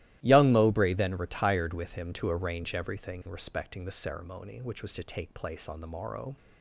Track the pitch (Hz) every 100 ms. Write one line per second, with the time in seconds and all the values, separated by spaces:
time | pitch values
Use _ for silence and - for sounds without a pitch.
0 | _ - 120 135 143 113 110 107 92 92
1 | 92 92 87 - 104 95 82 87 85 -
2 | 87 - 92 85 90 85 82 90 87 98
3 | - 92 92 92 - 78 78 98 90 -
4 | - 80 87 92 98 113 123 104 104 -
5 | 85 - 85 - 82 80 - 78 80 82
6 | 110 107 123 139 - _